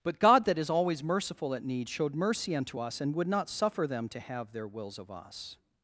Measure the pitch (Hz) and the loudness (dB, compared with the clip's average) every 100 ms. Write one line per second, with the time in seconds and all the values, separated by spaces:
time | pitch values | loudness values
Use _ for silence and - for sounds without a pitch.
0 | 175 160 214 254 220 160 151 165 180 156 | -4 6 8 8 6 0 2 2 2 0
1 | 151 190 - - 147 127 123 127 117 - | 0 -2 -2 -6 -4 -4 -2 -4 -4 -2
2 | 147 147 196 226 - 147 127 131 117 - | -2 0 0 -2 -2 -2 -4 -6 -6 -2
3 | 143 151 175 202 175 - 214 - 151 123 | -2 0 0 -2 -2 -2 -2 0 -2 -2
4 | 113 123 - 123 110 113 107 107 101 98 | -6 -8 -8 -8 -8 -10 -10 -10 -10 -12
5 | 92 92 - - - - _ _ | -12 -14 -14 -16 -16 -18 _ _